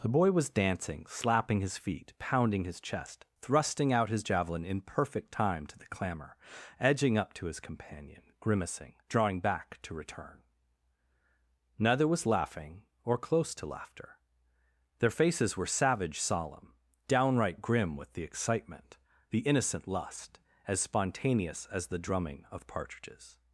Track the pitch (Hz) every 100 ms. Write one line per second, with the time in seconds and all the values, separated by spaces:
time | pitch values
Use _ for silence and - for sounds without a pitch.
0 | 117 139 185 180 139 - 98 92 - 78
1 | - - 120 113 - 104 95 - - 80
2 | - _ - 131 117 101 90 85 - 92
3 | - - - _ - 143 151 - 143 120
4 | 110 110 - 92 85 82 85 98 - -
5 | 143 113 - - 104 82 73 - - -
6 | 95 80 - - - - - - 127 143
7 | 139 107 95 - 87 78 - 80 - 76
8 | 71 - _ _ 113 101 85 - 69 _
9 | _ 117 107 92 104 85 - - - 80
10 | 73 - 73 - _ _ _ _ _ _
11 | _ _ _ _ _ _ _ - 110 131
12 | 156 170 117 101 78 - 76 87 _ _
13 | 117 123 - 165 156 - 76 67 - -
14 | - - _ _ _ _ _ _ _ _
15 | 117 - 165 165 110 - 85 - 135 117
16 | 104 80 - 92 78 69 - _ _ _
17 | - 127 135 127 104 80 - 117 92 71
18 | 76 - 78 - - 113 - 76 _ -
19 | _ _ _ 110 143 143 - 80 92 92
20 | - - - - _ _ - 95 - 110
21 | 95 - 135 120 85 76 - 98 - 90
22 | 90 95 82 71 - 90 - - 71 -
23 | - - - - _